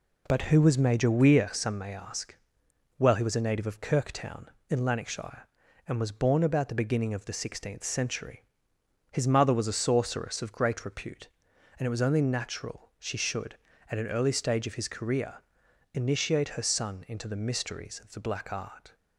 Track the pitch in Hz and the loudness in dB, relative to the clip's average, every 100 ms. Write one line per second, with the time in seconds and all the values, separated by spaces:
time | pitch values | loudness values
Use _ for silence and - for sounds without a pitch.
0 | _ _ - 131 - 156 156 131 131 120 | _ _ -2 -2 4 6 8 6 2 4
1 | 120 113 135 143 98 - 113 101 98 98 | 4 8 8 8 4 -4 -4 -4 -8 -12
2 | - - - - _ _ _ _ _ _ | -10 -12 -12 -20 _ _ _ _ _ _
3 | 131 107 113 117 113 110 107 101 - 147 | 4 6 2 0 0 0 -2 -6 0 0
4 | - - - - - _ _ 139 127 117 | 0 -10 -12 -12 -18 _ _ -2 0 -2
5 | 104 - - - - _ _ _ - 117 | -6 -10 -10 -14 -20 _ _ _ -6 -4
6 | 110 - 127 147 165 147 139 117 110 120 | -4 0 2 4 4 0 -2 -2 0 0
7 | 113 101 - - - - 101 98 - - | 0 -4 -6 -8 -8 -8 -12 -10 -6 -4
8 | 127 - - - _ _ _ _ _ _ | -2 -4 -10 -16 _ _ _ _ _ _
9 | _ - 127 135 139 117 110 104 - 120 | _ -2 4 6 6 4 0 -2 2 2
10 | 117 - - - 110 - 117 113 101 - | 2 -6 -8 -8 -10 0 0 0 -10 -12
11 | 104 - - _ _ _ _ - 127 120 | -14 -14 -20 _ _ _ _ -6 -4 0
12 | 123 156 139 127 117 - 113 - _ _ | 2 4 2 0 -6 -10 -12 -14 _ _
13 | - 120 - 120 - - _ _ - 110 | -10 -6 -4 -4 -8 -16 _ _ -8 -6
14 | 113 113 135 127 - 113 113 104 104 - | -4 0 0 0 0 -2 -2 -8 -8 -6
15 | 113 131 113 - _ _ _ _ _ 139 | -4 -2 -4 -12 _ _ _ _ _ -4
16 | 120 139 - 156 147 - - - 110 95 | 0 0 2 0 0 -4 -2 -2 -4 -8
17 | - 110 107 104 110 120 - 87 95 - | -10 -10 -6 -4 -2 -4 -6 -10 -12 -16
18 | - - 113 95 - 98 92 - - _ | -14 -8 -6 -6 -6 -8 -10 -16 -20 _
19 | _ | _